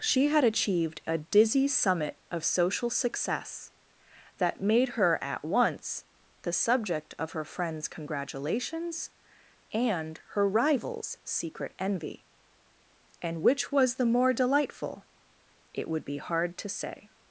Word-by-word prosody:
She 295 Hz, -10 st, +4 dB
had 300 Hz, -1 st, +4 dB
achieved 175 Hz, -8 st, +2 dB
a 165 Hz, 0 st, 0 dB
dizzy 220 Hz, -, +5 dB
summit 185 Hz, -, +2 dB
of 170 Hz, -2 st, -4 dB
social 185 Hz, +8 st, +2 dB
success 245 Hz, 0 st, -2 dB, 0.7 s
that -, -, +1 dB
made 225 Hz, +6 st, +3 dB
her -, -, +2 dB
at -, -, -4 dB
once -, -, 0 dB, 0.4 s
the 175 Hz, -, -3 dB
subject 180 Hz, -7 st, +1 dB
of 160 Hz, 0 st, -4 dB
her 155 Hz, -2 st, -4 dB
friends' 160 Hz, -1 st, -4 dB
congratulations 160 Hz, -, -4 dB, 0.6 s
and 180 Hz, -9 st, -1 dB
her 200 Hz, -1 st, +2 dB
rivals' 240 Hz, +5 st, 0 dB
secret 165 Hz, -, -4 dB
envy, 190 Hz, -4 st, -4 dB, 1.0 s
and 165 Hz, -1 st, -4 dB
which 275 Hz, +3 st, +3 dB
was 260 Hz, -3 st, +4 dB
the 255 Hz, -2 st, +1 dB
more 250 Hz, +2 st, +4 dB
delightful 265 Hz, +4 st, 0 dB, 0.7 s
it -, -, -4 dB
would 160 Hz, -1 st, -2 dB
be 145 Hz, +1 st, -5 dB
hard 170 Hz, +3 st, -2 dB
to 205 Hz, -, -6 dB
say. 210 Hz, +2 st, -6 dB
200 Hz, 130 wpm, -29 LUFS, 165-250 Hz, 1.0 s, dizzy